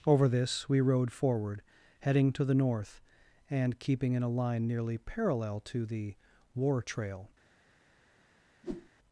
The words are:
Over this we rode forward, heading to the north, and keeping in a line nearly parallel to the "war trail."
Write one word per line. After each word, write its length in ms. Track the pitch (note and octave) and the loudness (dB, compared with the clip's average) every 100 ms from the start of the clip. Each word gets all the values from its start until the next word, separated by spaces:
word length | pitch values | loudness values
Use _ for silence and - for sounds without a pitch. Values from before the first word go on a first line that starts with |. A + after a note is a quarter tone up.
| - | 6
Over 200 | C#3+ C3+ | 6 6
this 400 | B2 B2 - - | 2 0 -4 2
we 140 | C3+ | 4
rode 300 | C3 B2+ B2 | 4 2 0
forward, 500 | - C#3 A#2 G#2 G2+ _ _ _ _ | 0 0 0 -4 -8 _ _ _ _
heading 340 | C#3 C#3 C3+ | 0 4 4
to 120 | C3 | 2
the 100 | C3+ | 2
north, 460 | C3+ C3 A2+ G2+ - - _ _ _ _ | 2 2 -2 -6 -16 -20 _ _ _ _
and 260 | C#3 B2+ A#2+ | -2 -2 -2
keeping 360 | - C3 B2+ | -2 0 0
in 100 | B2 | 0
a 60 | A#2+ | 0
line 380 | A#2+ B2 A#2 A#2 | -2 -2 0 -2
nearly 300 | A#2 A#2 A#2 | -2 -4 -6
parallel 640 | - - A3 B2 G#2+ G#2 | -8 -4 -2 0 -4 -8
to 200 | - B2 | -6 -6
the 300 | A2 A2 G#2 - _ _ _ | -4 -6 -8 -12 _ _ _
"war 280 | B2 C3+ C3 | -2 0 0
trail." 480 | - - G#2 F#2+ F#2+ _ _ _ _ _ _ _ _ _ _ _ _ _ - E4+ - _ _ | -2 -6 -6 -8 -14 _ _ _ _ _ _ _ _ _ _ _ _ _ -12 -12 -12 _ _